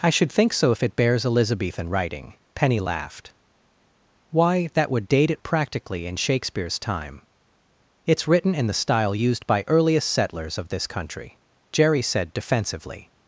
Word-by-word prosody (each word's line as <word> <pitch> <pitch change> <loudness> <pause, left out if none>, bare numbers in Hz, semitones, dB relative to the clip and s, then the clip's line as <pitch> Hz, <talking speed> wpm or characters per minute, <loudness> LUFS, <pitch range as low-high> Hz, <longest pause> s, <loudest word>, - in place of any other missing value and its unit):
"I 170 - +5
should 165 -1 +3
think 220 +2 +4
so 125 - +3
if 110 - -2
it 125 - -1
bears 120 0 +2
Elizabethan 115 -7 0
writing!" 85 -7 -4 0.2
Penny 130 -6 +2
laughed. 85 -6 -7 1.0
"Why, 170 +1 +3
that 155 -1 +2
would 120 -7 -2
date 140 +7 +4
it 160 - -3
practically 115 - -3
in 90 - -7
Shakespeare's 100 - -2
time!" - - -7 0.9
"It's 160 -1 +2
written 180 +3 +3
in 130 -7 0
the 100 - -2
style 105 -2 +1
used 120 +2 0
by 100 -1 +1
earliest 160 -2 +3
settlers 80 -1 -2
of - - -8
this - - -3
country," - - -10 0.4
Jerry 155 -3 +4
said 90 -8 -2
defensively. - - -4
120 Hz, 160 wpm, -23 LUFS, 95-155 Hz, 1.0 s, I